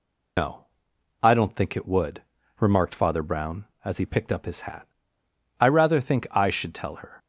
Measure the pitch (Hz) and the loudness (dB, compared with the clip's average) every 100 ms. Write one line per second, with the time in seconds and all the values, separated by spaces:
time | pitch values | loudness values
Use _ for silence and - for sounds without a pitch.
0 | _ _ _ - 76 - _ _ _ _ | _ _ _ -6 -6 -10 _ _ _ _
1 | _ _ 113 117 101 - 95 - - 92 | _ _ 4 4 2 0 -2 -2 -2 0
2 | 76 - _ _ _ _ 104 101 87 - | 0 -8 _ _ _ _ 2 4 2 0
3 | 90 80 78 80 80 87 - _ 101 92 | 0 0 -4 -4 -4 -8 -14 _ -8 -6
4 | 95 - - 92 - - - 78 - _ | -2 -2 -2 -6 -6 -10 -12 -14 -20 _
5 | _ _ _ _ _ _ 123 156 156 156 | _ _ _ _ _ _ 4 4 4 2
6 | 127 131 - 104 98 - 90 - 73 80 | 0 -2 0 0 0 -2 -8 -10 -10 -10
7 | - - | -18 -20